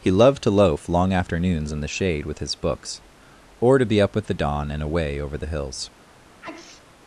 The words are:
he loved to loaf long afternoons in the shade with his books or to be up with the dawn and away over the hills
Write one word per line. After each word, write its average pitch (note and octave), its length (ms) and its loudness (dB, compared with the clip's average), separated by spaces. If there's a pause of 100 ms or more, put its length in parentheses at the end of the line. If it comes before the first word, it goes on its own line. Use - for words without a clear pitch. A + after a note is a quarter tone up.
he - 80 2
loved A#2+ 340 6
to A#2 80 2
loaf G2 380 4
long F2+ 240 2
afternoons F2 580 -2
in D2+ 100 -6
the D2 60 -6
shade D#2 380 -2
with D2+ 140 -8
his - 160 -6
books - 460 -6 (580)
or B2+ 180 4
to B2+ 80 2
be G#2 160 2
up G2+ 140 2
with G#2+ 100 -2
the - 80 -4
dawn D2 400 -2
and D2+ 100 -6
away D2+ 380 -2
over C#2+ 180 -6
the - 80 -8
hills D2 440 -8 (1160)